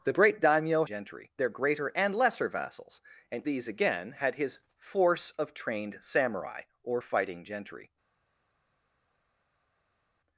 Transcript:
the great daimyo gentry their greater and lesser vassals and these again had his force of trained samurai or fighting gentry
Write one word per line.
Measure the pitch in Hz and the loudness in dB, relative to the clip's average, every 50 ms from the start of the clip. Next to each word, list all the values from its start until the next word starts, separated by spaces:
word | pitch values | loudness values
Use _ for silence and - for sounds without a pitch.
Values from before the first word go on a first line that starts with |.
| _ | _
the | 143 131 | 0 4
great | 170 202 214 208 - | 6 6 4 4 4
daimyo | - 151 151 156 156 160 160 156 160 | 4 6 6 6 4 2 2 2 2
gentry | - 101 104 98 - - - - _ _ | 0 -2 -8 -8 -10 -14 -16 -18 _ _
their | - 131 120 | 0 0 0
greater | 104 - 131 143 151 147 147 131 - | 0 0 0 0 0 0 -2 -4 0
and | 175 196 202 196 | 0 0 0 2
lesser | 220 262 233 - - 131 98 | 2 2 2 2 0 -2 -2
vassals | - 87 69 - - - - - - - _ - - - _ _ | -2 -4 -6 -6 -10 -14 -16 -18 -20 -20 _ -20 -20 -20 _ _
and | - 120 113 | -8 -6 -4
these | 151 143 127 120 | -2 -4 -2 -4
again | 120 101 110 202 180 104 87 90 110 | -6 -2 0 0 0 0 -2 -6 -10
had | 139 - 143 127 117 | -8 -2 -2 -2 0
his | 143 147 127 - - _ _ _ | 0 -4 -4 -4 -10 _ _ _
force | _ - - - 202 180 175 170 165 - - | _ -20 -4 2 4 4 4 4 2 -2 -6
of | - - 151 - _ | -4 -4 -6 -6 _
trained | - - - 113 107 104 104 98 95 | -8 -6 -4 -4 -4 -4 -6 -10 -8
samurai | - - - 156 131 123 104 92 78 - - - - _ _ _ _ | -8 0 2 4 4 4 0 -2 -6 -6 -10 -12 -16 _ _ _ _
or | 123 123 - | -4 -4 -4
fighting | - - 117 104 98 95 87 87 87 | -2 0 0 0 0 0 -6 -10 -10
gentry | 95 104 104 101 - - 60 52 _ _ _ _ _ _ _ _ _ _ _ _ _ _ _ _ _ _ _ _ _ _ _ _ _ _ _ _ _ _ _ _ _ _ _ _ _ _ _ _ _ _ _ _ _ _ _ _ _ _ | -8 -8 -8 -8 -12 -14 -16 -16 _ _ _ _ _ _ _ _ _ _ _ _ _ _ _ _ _ _ _ _ _ _ _ _ _ _ _ _ _ _ _ _ _ _ _ _ _ _ _ _ _ _ _ _ _ _ _ _ _ _